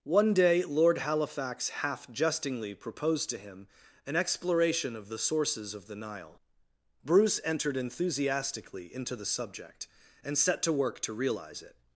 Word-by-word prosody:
One 205 +6 +4
day 180 -2 +6
Lord 165 +3 +4
Halifax 150 -4 -2
half 140 -3 -4
jestingly 135 -6 -1
proposed 150 - -2
to 120 - -2
him 100 -1 -16 0.4
an 140 - -4
exploration 170 -5 +1
of 105 -2 -13
the 110 0 -7
sources 145 -10 0
of 100 - -13
the 105 0 -11
Nile. 105 -3 -11 0.7
Bruce 195 +7 +6
entered 150 -3 -1
enthusiastically 135 - -3
into 125 0 -5
the 105 -4 -7
subject, - - -5 0.4
and 145 0 0
set 180 +3 +4
to 165 - +4
work 140 -3 -1
to 110 - -2
realize 130 +5 -4
it. - - -20
140 Hz, 150 wpm, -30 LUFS, 110-160 Hz, 0.7 s, day